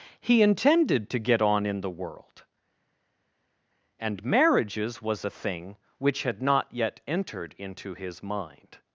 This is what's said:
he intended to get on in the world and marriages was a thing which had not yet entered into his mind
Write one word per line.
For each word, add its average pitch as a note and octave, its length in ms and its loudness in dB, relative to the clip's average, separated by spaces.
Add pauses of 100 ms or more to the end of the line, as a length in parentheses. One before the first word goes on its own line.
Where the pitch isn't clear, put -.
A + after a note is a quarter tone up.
(180)
he A#3 220 4
intended G#3 680 4
to B2 100 -2
get A2+ 220 4
on G#2 240 4
in G2+ 160 0
the F#2+ 80 -4
world E2+ 540 -10 (1600)
and G#2+ 240 -6
marriages B2 800 0
was A2 240 -4
a G2 60 -2
thing F#2 460 -6 (220)
which C3+ 240 -2
had A2+ 180 -4
not C#3 300 0
yet A#2 360 -4
entered A2+ 500 -6
into F#2+ 360 -10
his F2+ 300 -8
mind G2 560 -8 (160)